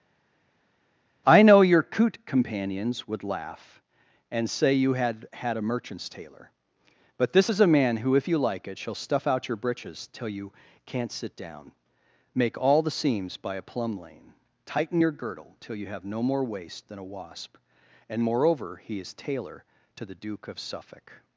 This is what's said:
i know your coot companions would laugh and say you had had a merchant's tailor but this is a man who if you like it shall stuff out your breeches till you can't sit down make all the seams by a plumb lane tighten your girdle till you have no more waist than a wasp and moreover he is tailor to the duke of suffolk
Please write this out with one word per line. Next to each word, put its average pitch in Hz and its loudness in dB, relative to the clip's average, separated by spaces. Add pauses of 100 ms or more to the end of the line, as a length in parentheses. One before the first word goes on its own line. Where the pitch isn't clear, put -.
(1300)
i 156 12
know 208 10
your 175 8
coot - 0
companions 104 -2
would 107 -6
laugh 82 -8 (500)
and 117 -2
say 139 2
you 135 2
had 117 -4
had 120 -6
a 110 -4
merchant's 110 -6
tailor - -16 (680)
but 123 0
this 190 6
is 196 -2
a 202 8
man 131 4
who 131 2
if 139 2
you 170 0
like 107 -2
it 98 -10
shall 110 -8
stuff - -2
out 131 -2
your 113 -4
breeches 120 -6
till 113 -10
you 101 -8 (360)
can't 120 -6
sit - -10
down 76 -16 (640)
make 123 0
all 139 2
the 156 -6
seams 104 -4
by 98 -10
a 95 -12
plumb 113 -6
lane 80 -20 (320)
tighten 165 0
your 165 4
girdle 101 -10
till - -12
you 101 -8
have 95 -10
no 107 -4
more 135 0
waist 95 -10
than 101 -14
a 95 -12
wasp 90 -14 (520)
and 113 -4
moreover 120 0
he 104 -8
is 90 -12
tailor 101 -10 (320)
to 113 -10
the 95 -14
duke 104 -10
of 98 -12
suffolk - -16 (120)